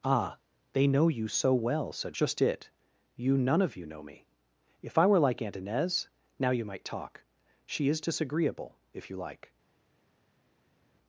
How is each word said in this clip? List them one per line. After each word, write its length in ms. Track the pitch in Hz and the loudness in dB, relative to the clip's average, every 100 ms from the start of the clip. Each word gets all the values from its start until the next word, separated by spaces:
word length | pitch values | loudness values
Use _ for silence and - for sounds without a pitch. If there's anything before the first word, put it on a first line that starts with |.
"Ah! 340 | 135 131 92 - _ _ _ | 2 2 0 -6 _ _ _
they 140 | 135 139 | 2 4
know 200 | 135 165 | 4 2
you 200 | 123 110 | 2 -4
so 260 | - 135 | 0 2
well," 380 | 127 113 151 95 | 2 2 -2 -2
said 260 | - 90 | -6 -8
Just 280 | - 131 - | -2 -2 2
it; 300 | 127 - - _ _ _ _ - | 2 0 -10 _ _ _ _ -4
you 200 | 123 135 | 0 2
none 260 | 127 165 | 2 2
of 140 | 175 98 | 0 -4
you 80 | |
know 180 | 82 78 | -12 -12
me. 240 | 76 73 _ _ _ _ _ _ | -14 -18 _ _ _ _ _ _
If 140 | 139 - | -2 4
I 100 | 190 | 6
were 140 | 196 | 6
like 220 | 139 120 | 4 2
Aunt 140 | 107 95 | -6 -6
Inez, 520 | 95 117 180 - - _ _ _ | -4 -2 -2 -4 -8 _ _ _
now, 120 | 127 | 0
you 140 | 127 | 0
might 200 | 104 98 | -4 -8
talk; 400 | - 101 76 - _ _ _ _ - | -8 -8 -8 -14 _ _ _ _ -12
she 220 | - 139 | -2 0
is 120 | 156 | 0
disagreeable, 760 | - 151 139 151 151 - - _ _ | -2 -4 -2 0 0 -2 -12 _ _
if 160 | - - | -14 -10
you 60 | 95 | -8
like." 360 | 82 71 - _ _ _ _ _ _ _ _ _ _ _ _ _ _ _ | -8 -10 -20 _ _ _ _ _ _ _ _ _ _ _ _ _ _ _